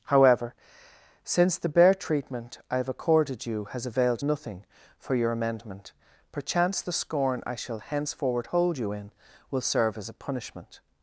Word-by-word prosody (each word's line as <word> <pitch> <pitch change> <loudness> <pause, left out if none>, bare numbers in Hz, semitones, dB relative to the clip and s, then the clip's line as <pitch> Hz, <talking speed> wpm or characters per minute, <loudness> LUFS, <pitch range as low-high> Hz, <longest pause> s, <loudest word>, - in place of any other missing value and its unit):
However, 125 -4 +6 0.7
since 175 -1 +3
the 170 - -2
bare 175 +4 +8
treatment 135 -10 -4
I 130 - 0
have 130 +1 -2
accorded 150 -2 +1
you 110 -3 -4
has 125 +4 -7
availed 125 0 +1
nothing 140 -10 -3 0.3
for 130 - -3
your 115 -1 +2
amendment, 115 -4 -5 0.4
perchance 175 +6 0
the 180 - -6
scorn 135 -6 -1
I 125 - -4
shall 115 -2 -6
henceforward 135 -3 -2
hold 175 -2 +1
you 105 -5 -3
in 105 0 -9 0.4
will 130 -2 -1
serve 110 -1 +1
as 105 +1 -7
a - - -11
punishment." 130 -4 -9
130 Hz, 160 wpm, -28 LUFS, 115-150 Hz, 0.7 s, bare